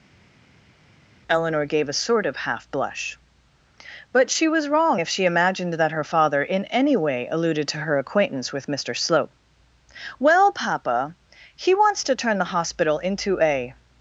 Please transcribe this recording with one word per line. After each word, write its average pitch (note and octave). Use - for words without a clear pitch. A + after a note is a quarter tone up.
Eleanor E3
gave D3
a C#3
sort G#3+
of C3
half -
blush; -
but B3+
she -
was D#4
wrong D4+
if E3
she -
imagined F3
that D#3
her D#3+
father D3+
in F#3+
any C4+
way C3+
alluded D#3
to -
her D3+
acquaintance C#3
with -
Mister C3+
Slope. D3+
'Well, F4+
papa.' D3+
'He F#4
wants G#4
to C4
turn G#3+
the F3
hospital E3
into F#3+
a C3+